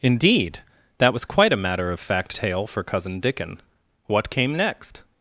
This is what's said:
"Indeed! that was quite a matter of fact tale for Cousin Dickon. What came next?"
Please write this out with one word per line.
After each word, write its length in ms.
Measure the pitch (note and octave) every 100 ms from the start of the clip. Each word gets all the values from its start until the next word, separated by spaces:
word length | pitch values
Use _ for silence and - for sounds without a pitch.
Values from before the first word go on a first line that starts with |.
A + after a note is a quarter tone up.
"Indeed! 580 | C3 A#2+ E3+ A3+ F2 - _ _ _ _
that 160 | B2+
was 120 | A#2
quite 280 | - - G#3+
a 40 | A#2
matter 340 | F#2+ F#2 F2+
of 100 | E2+
fact 380 | - F#2 F#2
tale 320 | - G#2+ F2+ G#2+
for 160 | -
Cousin 380 | - G2 F#2 F#2
Dickon. 400 | B2 - E2 - _ _ _ _ -
What 220 | A2 -
came 260 | - B2+
next?" 480 | D#3 G3+ - - - _ _